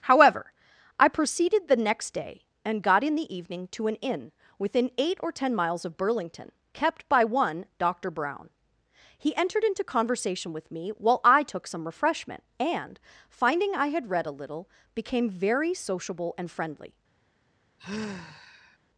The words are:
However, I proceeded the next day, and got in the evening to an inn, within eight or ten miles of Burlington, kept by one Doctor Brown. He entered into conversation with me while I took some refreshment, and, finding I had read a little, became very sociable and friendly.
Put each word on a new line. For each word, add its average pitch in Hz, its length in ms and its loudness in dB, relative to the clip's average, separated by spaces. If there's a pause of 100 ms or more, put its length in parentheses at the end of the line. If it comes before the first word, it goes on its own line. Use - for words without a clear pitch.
However, 262 500 6 (480)
I 285 80 8
proceeded 339 600 0
the 254 100 4
next 220 340 -2
day, - 320 -10 (200)
and 214 200 -4
got 202 200 4
in 302 120 0
the 311 180 -6
evening 180 380 -10
to 220 160 -4
an 214 80 -2
inn, 185 360 -6 (280)
within 240 380 0
eight 330 240 0
or 339 100 -6
ten 269 240 -2
miles 170 280 -2
of 165 140 -8
Burlington, 190 540 -4 (220)
kept - 360 -4
by 254 140 6
one 208 420 0 (140)
Doctor 180 320 -2
Brown. 147 380 -8 (680)
He - 180 -2
entered 370 280 0
into 415 200 0
conversation 226 680 -2
with 156 180 -12
me 165 260 -8
while 226 260 4
I 262 200 8
took - 220 -10
some 165 200 -8
refreshment, - 580 -4 (160)
and, 240 400 -4 (320)
finding 349 440 0
I 285 140 0
had 277 220 -4
read 170 160 0
a 151 60 -8
little, 143 360 -12 (260)
became 233 360 0
very 233 440 0
sociable 175 640 -6
and 175 120 -8
friendly. - 480 -10 (2000)